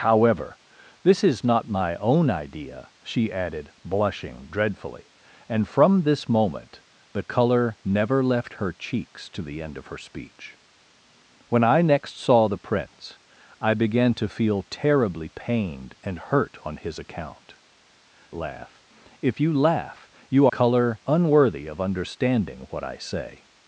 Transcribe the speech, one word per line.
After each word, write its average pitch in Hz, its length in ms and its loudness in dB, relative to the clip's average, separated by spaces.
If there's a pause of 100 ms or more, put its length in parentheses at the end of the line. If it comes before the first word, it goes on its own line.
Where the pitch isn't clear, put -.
However, 113 560 2 (460)
this 185 200 4
is 151 200 2
not 117 260 2
my 92 280 0
own 135 340 2
idea," 71 580 -8 (140)
she 110 280 -2
added, 80 380 -6 (160)
blushing 87 640 -4
dreadfully; 92 640 -6 (360)
and 110 200 0
from 190 340 6
this 147 260 0
moment 104 540 0 (320)
the 101 80 -4
colour 120 640 2
never 107 380 2
left 123 320 -2
her 92 180 -4
cheeks - 560 -8
to - 140 -8
the 73 180 -8
end 76 160 -10
of - 160 -14
her 71 60 -12
speech. - 580 -16 (920)
"When 120 140 4
I 135 200 4
next 147 360 0
saw 113 300 4
the 95 80 -2
prince - 600 -6 (420)
I 110 140 2
began 117 400 2
to - 200 -4
feel 104 360 0
terribly 104 580 0
pained 82 720 -6
and 92 160 -8
hurt - 480 -2
on - 120 -8
his 80 200 -10
account. - 560 -14 (800)
Laugh; 69 460 -12 (400)
if 131 180 0
you 160 140 2
laugh 139 560 -2 (220)
you 135 160 6
colour 120 640 2
unworthy 143 580 4
of 78 160 -8
understanding 92 880 -2
what 73 140 -8
I 65 160 -10
say." - 480 -10 (200)